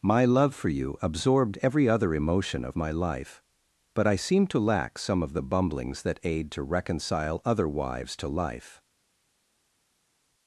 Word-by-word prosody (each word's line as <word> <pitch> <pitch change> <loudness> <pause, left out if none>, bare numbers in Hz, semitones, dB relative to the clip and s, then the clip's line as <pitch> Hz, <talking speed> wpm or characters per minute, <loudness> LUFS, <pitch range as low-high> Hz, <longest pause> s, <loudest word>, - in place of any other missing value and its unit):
"My 110 +6 +5
love 135 +3 +5
for 95 - -2
you 70 -2 -3
absorbed 110 +4 +2
every 135 +1 +4
other 110 -8 +3
emotion 75 -3 0
of 65 - -8
my 80 -2 -2
life. 80 -5 -4 0.5
But 105 - +2
I 105 -2 +5
seemed 190 - +3
to - - +2
lack 105 -1 0
some 95 -4 0
of 75 - -5
the - - -2
bumblings 70 -4 -2
that - - -2
aid 80 -3 -3
to - - -6
reconcile 75 +3 -2
other 115 -9 +2
wives 65 -4 -5
to - - -6
life. - - -6
85 Hz, 160 wpm, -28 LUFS, 75-110 Hz, 0.5 s, My